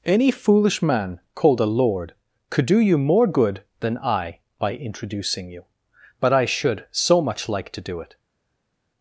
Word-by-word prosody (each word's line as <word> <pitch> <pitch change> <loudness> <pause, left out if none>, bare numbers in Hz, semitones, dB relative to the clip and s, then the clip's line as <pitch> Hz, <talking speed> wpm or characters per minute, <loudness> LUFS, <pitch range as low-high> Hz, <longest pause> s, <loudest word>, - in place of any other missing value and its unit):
Any 225 +10 +4
foolish 210 -5 +2
man 105 - -1 0.2
called 140 -7 +3
a 110 - +2
lord 105 -6 -1 0.3
could 150 - 0
do 195 - +4
you 200 -7 +4
more 165 - +4
good 100 - 0 0.2
than 115 +1 -3
I - - -3 0.2
by - - -3
introducing 100 -2 -6
you, 90 0 -17 0.5
but 130 0 +2
I 130 -2 +4
should 115 - -2
so 175 0 +4
much 125 -9 -5
like - - -5
to - - -9
do - - -8
it." - - -15
135 Hz, 165 wpm, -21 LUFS, -, 0.5 s, Any